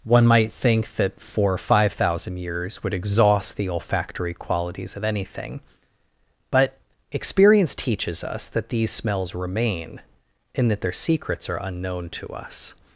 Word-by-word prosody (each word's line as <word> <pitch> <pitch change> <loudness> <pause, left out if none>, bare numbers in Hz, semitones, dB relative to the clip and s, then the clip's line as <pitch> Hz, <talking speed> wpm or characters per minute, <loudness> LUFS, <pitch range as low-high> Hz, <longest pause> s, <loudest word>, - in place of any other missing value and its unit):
One 120 +1 +5
might 115 -2 +5
think 110 -2 0
that - - -2
four 100 -2 0
or - - -2
five 105 +3 +3
thousand 85 +2 -2
years 90 +2 -6
would - - -3
exhaust 105 +1 +3
the 100 -2 -4
olfactory 85 0 -4
qualities 90 +2 -5
of 100 - -10
anything; 105 -3 -5 0.9
but 135 0 +2 0.3
experience 195 +4 +5
teaches 100 -9 0
us - - 0
that - - -5
these 115 -2 +1
smells 95 -5 0
remain, 90 -1 -4 0.5
and 120 -3 +2
that 105 - -3
their 90 - -2
secrets 160 - +2
are 100 - -4
unknown 90 -2 -6
to - - -6
us. - - -7
100 Hz, 150 wpm, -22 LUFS, 90-115 Hz, 0.9 s, One